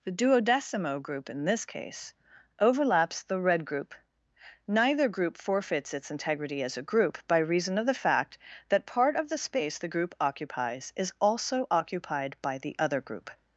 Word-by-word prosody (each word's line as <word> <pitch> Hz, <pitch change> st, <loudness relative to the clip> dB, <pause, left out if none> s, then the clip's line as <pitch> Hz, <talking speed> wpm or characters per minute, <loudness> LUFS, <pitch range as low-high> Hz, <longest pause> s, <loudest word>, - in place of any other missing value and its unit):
The 190 Hz, -, -6 dB
duodecimo 235 Hz, -, +3 dB
group 140 Hz, -1 st, -8 dB
in 145 Hz, +1 st, -6 dB
this 210 Hz, +5 st, +1 dB
case -, -, -11 dB, 0.4 s
overlaps 240 Hz, -, +4 dB
the 190 Hz, -, -3 dB
red 175 Hz, -4 st, +2 dB
group. 140 Hz, -1 st, -6 dB, 0.7 s
Neither 250 Hz, +7 st, +4 dB
group 180 Hz, -4 st, -2 dB
forfeits 195 Hz, -8 st, -2 dB
its 140 Hz, +1 st, -7 dB
integrity 150 Hz, -2 st, -3 dB
as 125 Hz, 0 st, -5 dB
a -, -, -5 dB
group 220 Hz, -, +2 dB
by 165 Hz, -1 st, +5 dB
reason 175 Hz, +4 st, +1 dB
of 220 Hz, -, +1 dB
the 270 Hz, -, +3 dB
fact -, -, +1 dB, 0.3 s
that 200 Hz, 0 st, +3 dB
part 265 Hz, +6 st, +3 dB
of 320 Hz, -2 st, 0 dB
the 315 Hz, -, -3 dB
space 155 Hz, -, -2 dB
the 175 Hz, -, -6 dB
group 170 Hz, +1 st, -2 dB
occupies 135 Hz, -3 st, -3 dB
is 190 Hz, -1 st, -2 dB
also 240 Hz, +5 st, +2 dB
occupied 160 Hz, -5 st, -1 dB
by 135 Hz, -1 st, -3 dB
the 145 Hz, +2 st, -8 dB
other 145 Hz, -4 st, +1 dB
group. -, -, -12 dB
175 Hz, 170 wpm, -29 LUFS, 145-225 Hz, 0.7 s, by